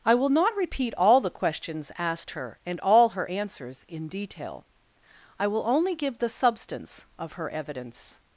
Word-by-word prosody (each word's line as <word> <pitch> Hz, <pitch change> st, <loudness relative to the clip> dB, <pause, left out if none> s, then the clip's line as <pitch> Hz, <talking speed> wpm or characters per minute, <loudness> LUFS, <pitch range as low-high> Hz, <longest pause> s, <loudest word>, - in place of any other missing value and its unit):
I 230 Hz, -, +6 dB
will 270 Hz, +3 st, +2 dB
not 345 Hz, +11 st, +4 dB
repeat 270 Hz, -, -2 dB
all 220 Hz, +9 st, +7 dB
the 185 Hz, -, -2 dB
questions 155 Hz, -3 st, -4 dB
asked 170 Hz, -1 st, -3 dB
her -, -, -9 dB
and 175 Hz, -1 st, -5 dB
all 230 Hz, +4 st, +7 dB
her 185 Hz, -5 st, -5 dB
answers 180 Hz, -10 st, -7 dB
in 160 Hz, -2 st, -8 dB
detail. 195 Hz, +5 st, -8 dB, 0.7 s
I 205 Hz, -, +2 dB
will 220 Hz, +2 st, -1 dB
only 330 Hz, +9 st, +2 dB
give 280 Hz, -6 st, -3 dB
the 235 Hz, -1 st, -1 dB
substance 240 Hz, -1 st, -2 dB
of 165 Hz, -1 st, -9 dB
her 165 Hz, -, -6 dB
evidence. 130 Hz, -6 st, -9 dB
205 Hz, 170 wpm, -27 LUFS, 165-245 Hz, 0.7 s, all